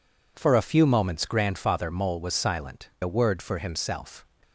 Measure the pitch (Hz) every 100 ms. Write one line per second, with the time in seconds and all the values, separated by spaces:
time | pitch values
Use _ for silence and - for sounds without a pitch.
0 | _ _ _ - 151 120 - 156 151 120
1 | 92 78 - 117 101 95 110 87 85 87
2 | 95 87 87 - 110 82 69 - - _
3 | 90 104 117 90 - 92 95 82 - 85
4 | - - _ _ _